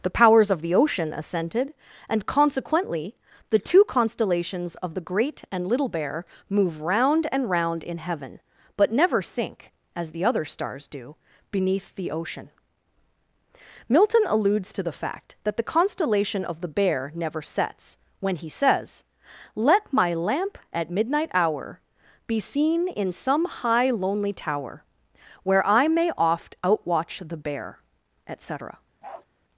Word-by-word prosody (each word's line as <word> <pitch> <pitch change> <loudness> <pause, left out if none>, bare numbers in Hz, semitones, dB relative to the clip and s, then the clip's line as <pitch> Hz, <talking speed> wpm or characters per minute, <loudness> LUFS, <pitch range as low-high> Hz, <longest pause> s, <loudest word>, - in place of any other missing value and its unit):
The 185 - 0
powers 220 0 +8
of 190 -5 +1
the 170 +2 -1
ocean 170 - +3
assented, 170 - -2 0.4
and 215 -3 -1
consequently 275 - +1 0.4
the 220 -2 +4
two 365 - +7
constellations 185 - -1
of 180 -3 -7
the 185 - -5
Great 210 - -2
and 180 -2 -4
Little 255 +5 +1
Bear 160 -1 -5 0.2
move 190 -6 +1
round 260 - +2
and 270 -4 -1
round 165 -2 0
in 170 -1 -7
heaven, 160 -5 -7 0.4
but 205 +1 +4
never 315 +10 +3
sink, - - -4 0.2
as 170 -2 -5
the 170 +4 -4
other 235 -9 +2
stars 145 -1 -7
do, 140 +1 -13 0.4
beneath 190 -1 -1
the 185 - -5
ocean. 165 +2 -7 1.4
Milton 420 - +6
alludes 210 - +1
to 195 - -2
the 170 -3 -4
fact - - -8
that 210 +2 -2
the 230 - 0
constellation 225 - +1
of 170 -1 -7
the 175 - -4
Bear 150 -5 0
never 160 -2 -5
sets, - - -3 0.2
when 195 -2 -1
he 160 +1 -10
says: 275 - +2 0.5
"Let 310 - +5
my 180 -10 +3
lamp 270 - -2 0.2
at 170 -1 -3
midnight 260 - 0
hour 165 -4 0 0.5
Be 225 -1 0
seen 315 - +1
in 205 - -3
some 270 - +1
high 245 -7 +1
lonely 200 -3 -1
tower, 145 -7 -6 0.6
Where 195 0 +3
I 235 +9 +5
may 335 +1 +3
oft 165 0 0
outwatch 175 -3 0
the 165 +1 -9
Bear," 145 -2 -8 0.5
et - - -11
cetera. - - -6
195 Hz, 145 wpm, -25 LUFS, 170-255 Hz, 1.4 s, powers